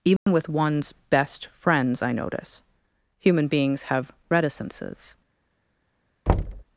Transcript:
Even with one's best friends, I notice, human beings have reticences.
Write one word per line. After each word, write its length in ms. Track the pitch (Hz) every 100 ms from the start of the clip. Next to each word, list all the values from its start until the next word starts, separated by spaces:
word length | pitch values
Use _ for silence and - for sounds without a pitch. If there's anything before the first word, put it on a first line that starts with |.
Even 280 | 175 190 -
with 180 | 170 156
one's 440 | 156 151 151 143 - _
best 400 | 139 143 - -
friends, 480 | _ 180 156 127 123
I 120 | 123
notice, 500 | 117 - - - - _ _ _ _ _ _
human 300 | 190 170 147
beings 360 | 147 139 135
have 280 | - 131 131 _ _
reticences. 880 | 170 151 - - - 50 - - - _ _ _ _ _ _ _ _ _ _ - - - - -